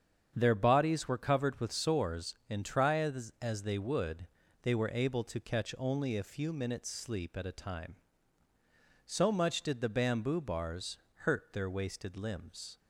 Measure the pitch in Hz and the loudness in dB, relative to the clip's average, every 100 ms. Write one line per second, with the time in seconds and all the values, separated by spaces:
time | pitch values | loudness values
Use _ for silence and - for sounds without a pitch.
0 | _ _ _ 113 120 104 120 135 156 160 | _ _ _ 4 4 6 6 6 6 0
1 | - 127 - 139 139 131 117 - - 156 | 0 -2 2 2 2 -2 -4 -2 2 2
2 | 92 82 82 - _ 104 101 139 139 156 | 2 -2 -6 -14 _ -6 -2 2 2 2
3 | 156 131 113 _ 120 107 104 101 101 143 | 0 -4 -10 _ -4 -4 -2 -2 0 0
4 | 82 82 90 _ _ _ 123 120 110 120 | -2 -4 -12 _ _ _ 0 2 0 0
5 | 131 123 113 117 - 117 104 107 131 139 | 0 0 -4 -8 -2 -2 -2 -4 -2 0
6 | 139 107 98 - 151 160 120 120 - - | 0 -2 -4 -4 -4 -2 -2 -2 -6 -8
7 | - 107 87 98 92 - 101 85 - - | -4 -4 -2 -4 -6 -6 -8 -8 -8 -16
8 | _ _ _ _ _ _ _ _ _ _ | _ _ _ _ _ _ _ _ _ _
9 | - - 190 196 170 - - 127 120 113 | -10 2 4 4 2 2 -2 -2 0 2
10 | 123 120 117 170 131 82 85 87 - - | 2 2 0 -2 0 -2 -2 -6 -8 -12
11 | _ _ - 147 - 104 95 92 95 - | _ _ 0 0 -2 -4 -2 -2 -4 -4
12 | 98 92 110 87 85 - - - | -10 -6 -6 -6 -10 -14 -14 -14